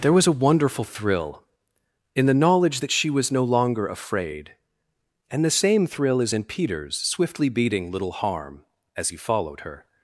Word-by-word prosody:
There 145 - +4
was 185 +2 +7
a 175 - +6
wonderful 140 -3 +2
thrill 100 -8 -4 0.7
in 130 - +3
the 135 - +5
knowledge 165 -1 +4
that 145 - -6
she 155 - +3
was 135 -2 0
no 130 -1 +2
longer 120 -3 +1
afraid, 75 -5 -7 0.8
and 150 +5 -2
the 160 - +2
same 195 +3 +4
thrill 140 -5 0
is 115 -2 0
in 110 -1 -2
Peter's 85 - -5
swiftly 165 -4 -1
beating 110 -8 -2
little 95 -1 -5
harm 75 -9 -6 0.3
as - - -1
he - - -16
followed - - -4
her. - - -14
130 Hz, 175 wpm, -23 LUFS, 100-150 Hz, 0.8 s, was